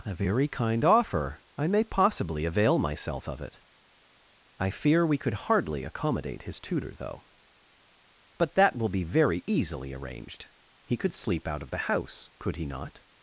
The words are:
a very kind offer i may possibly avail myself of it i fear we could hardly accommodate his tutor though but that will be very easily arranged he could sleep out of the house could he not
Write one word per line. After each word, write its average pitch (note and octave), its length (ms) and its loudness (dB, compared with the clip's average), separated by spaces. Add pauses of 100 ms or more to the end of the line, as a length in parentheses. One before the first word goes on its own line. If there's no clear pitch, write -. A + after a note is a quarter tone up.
a G2 100 -4
very G2 320 2
kind A#2 360 0
offer A#2+ 600 2 (140)
i D3 100 -2
may G3+ 160 2
possibly E2 640 0
avail G#2 340 4
myself D2+ 480 -2
of C#2 120 -8
it - 200 -10 (1000)
i F#2+ 120 0
fear D#3+ 360 4
we D#3 120 4
could - 320 -4
hardly E2 340 2
accommodate C#2 600 -2
his - 180 -8
tutor D3+ 340 -4
though - 300 -10 (1120)
but - 180 0
that F#3+ 220 6
will A2+ 120 0
be F#2+ 140 0
very F#2 420 2
easily D#2+ 480 -2
arranged B1+ 580 -12 (340)
he - 100 0
could F#3+ 180 -2
sleep - 360 0
out D2 140 -4
of C#2 80 -10
the - 180 -4
house G2+ 500 -4
could F2+ 160 -2
he E2 100 -4
not C#2 360 -8 (220)